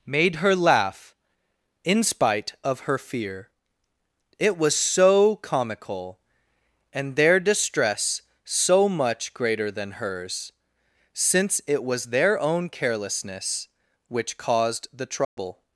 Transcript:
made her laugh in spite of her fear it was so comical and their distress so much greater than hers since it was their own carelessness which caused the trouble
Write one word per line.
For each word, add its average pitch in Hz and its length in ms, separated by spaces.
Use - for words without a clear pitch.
made 160 320
her 190 180
laugh 135 600
in 214 200
spite 107 500
of 135 180
her 139 160
fear 98 520
it 190 180
was 151 180
so 196 640
comical 104 840
and 139 220
their 160 240
distress 160 840
so 190 440
much 143 460
greater 107 380
than 101 220
hers 92 580
since - 540
it 143 160
was 123 240
their 156 320
own 170 300
carelessness 101 1000
which 117 300
caused 117 560
the 127 120
trouble - 560